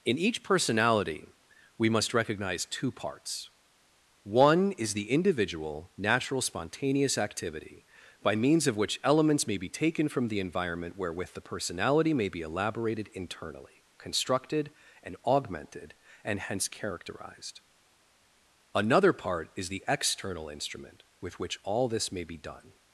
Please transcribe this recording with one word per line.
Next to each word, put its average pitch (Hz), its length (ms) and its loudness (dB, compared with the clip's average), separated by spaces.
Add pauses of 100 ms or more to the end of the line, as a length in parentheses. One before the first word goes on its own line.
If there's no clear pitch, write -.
In 120 140 2
each 202 240 0
personality 113 840 4 (500)
we 113 120 4
must 110 240 2
recognize 101 520 -2
two - 260 -4
parts: - 600 -10 (720)
one 147 480 6
is 113 220 -4
the 104 180 -2
individual, 87 840 0
natural, 123 460 0
spontaneous 135 800 -2
activity 78 640 -6 (340)
by 101 160 2
means 139 300 4
of 127 100 2
which 104 280 0
elements 151 440 4
may 101 120 0
be 90 100 -6
taken 156 400 0
from 127 200 0
the 107 120 0
environment 87 560 -4
wherewith 87 380 -4
the - 80 -10
personality 131 720 0
may 104 160 2
be 87 100 -6
elaborated 107 680 -2
internally, 80 760 -12 (140)
constructed 131 760 -2 (300)
and 90 240 -12
augmented, 98 680 -2 (280)
and 101 160 -2
hence - 260 -4
characterized; - 960 -10 (1120)
another 147 380 6
part 85 420 -4
is 92 140 -6
the 98 180 -8
external 92 600 -2
instrument - 540 -12 (180)
with 90 180 -10
which 107 240 -6
all 113 280 0
this 110 200 -2
may 90 140 -6
be 82 140 -12
done. 71 340 -16 (220)